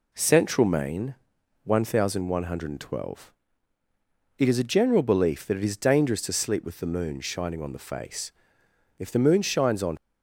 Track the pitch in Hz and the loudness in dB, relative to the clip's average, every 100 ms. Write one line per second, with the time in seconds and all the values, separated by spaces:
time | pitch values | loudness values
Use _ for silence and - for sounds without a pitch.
0 | _ - - 92 - - 107 82 69 85 | _ -6 4 4 4 2 4 2 -2 -6
1 | 127 135 _ _ _ _ - 107 113 113 | -6 -10 _ _ _ _ 0 0 2 0
2 | 98 98 90 90 85 85 80 71 - 60 | 0 -2 -2 -2 -2 -6 -6 -10 -8 -8
3 | 50 50 - _ _ _ _ _ _ _ | -8 -12 -18 _ _ _ _ _ _ _
4 | _ _ _ _ 131 120 120 185 254 226 | _ _ _ _ 2 2 2 2 4 2
5 | 120 95 87 71 - 98 104 101 131 143 | 4 2 2 0 -6 -2 -2 0 2 4
6 | 143 104 - 90 - 104 82 - 85 87 | 2 -2 -4 -4 -2 -2 -4 -8 -4 -2
7 | 82 69 - - 87 82 73 65 - 64 | -4 -6 -8 -6 -6 -6 -8 -10 -10 -10
8 | 57 - - _ _ _ _ _ _ _ | -8 -10 -12 _ _ _ _ _ _ _
9 | 95 120 135 190 190 - 131 104 92 80 | -2 2 4 4 2 0 0 0 -2 -6
10 | _ _ | _ _